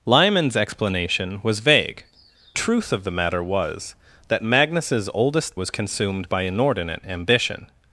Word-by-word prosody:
Lyman's 180 - +5
explanation 95 -2 -1
was 110 -2 0
vague. 150 +7 +4 0.5
Truth 230 -1 0
of 95 - -3
the 95 - -5
matter 85 0 -1
was, 95 +2 -4 0.3
that - - +1
Magnus's 130 - +2
oldest 150 - -1
was 95 0 -5
consumed 100 -3 -4
by 95 -1 -1
inordinate 95 -5 -1
ambition. 95 +6 0
105 Hz, 130 wpm, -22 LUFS, 95-135 Hz, 0.5 s, Lyman's